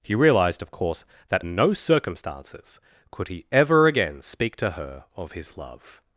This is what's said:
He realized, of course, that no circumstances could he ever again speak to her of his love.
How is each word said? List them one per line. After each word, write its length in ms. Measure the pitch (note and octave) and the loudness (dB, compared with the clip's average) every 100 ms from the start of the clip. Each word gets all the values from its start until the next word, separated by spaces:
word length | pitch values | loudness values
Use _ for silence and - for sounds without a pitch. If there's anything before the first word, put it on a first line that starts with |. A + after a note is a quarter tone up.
He 140 | - | -2
realized, 460 | G#2+ D#3 A2+ F2+ - | 4 6 6 2 0
of 100 | F#2+ | -12
course, 340 | - F2 E2 - _ _ | -6 -4 -4 -12 _ _
that 140 | F#2 | -4
no 320 | E2+ F2 E3 | -2 2 2
circumstances 1040 | G#3 - D#3+ - E2+ F2+ C#2+ - - - - _ _ _ | 2 2 2 0 -8 -10 -12 -14 -18 -18 -20 _ _ _
could 180 | - F2+ | -10 -8
he 160 | F2 - | -10 0
ever 360 | C3 D3 D#3+ D#3 | 2 6 6 6
again 340 | C3+ E2 C#2+ | 4 -2 -4
speak 340 | - - A#2 - | -10 -4 -4 -2
to 140 | A2 | -6
her 340 | D#2+ C#2 C2+ - - | -4 -10 -12 -16 -12
of 140 | D#2+ | -12
his 260 | E2+ D#2 - | -10 -12 -12
love. 460 | C2+ A#1+ - - _ | -16 -16 -20 -20 _